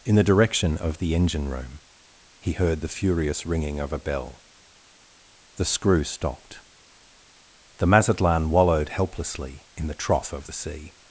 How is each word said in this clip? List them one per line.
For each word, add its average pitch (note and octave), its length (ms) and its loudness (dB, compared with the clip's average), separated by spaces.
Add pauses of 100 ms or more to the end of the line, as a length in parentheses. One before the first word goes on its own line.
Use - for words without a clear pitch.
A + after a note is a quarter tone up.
In G#2+ 120 2
the G#2 80 8
direction F#2+ 540 4
of D#2+ 200 -4
the E2 160 -2
engine D#2+ 340 0
room B1+ 320 -10 (600)
he F2 140 -4
heard E2 280 0
the D#2+ 140 -8
furious E2+ 500 -2
ringing D#2 340 -4
of C#2+ 140 -4
a D2 60 -6
bell. C2 420 -6 (1160)
The F#2 80 -2
screw F2+ 380 2
stopped. - 580 -8 (1160)
The - 80 0
Mazatlan F2+ 640 4
wallowed E2 400 4
helplessly D2 760 -8 (100)
in D#2+ 80 -6
the D2+ 160 -8
trough - 320 -2
of C#2+ 160 -12
the - 80 -16
sea. D2+ 440 -12 (140)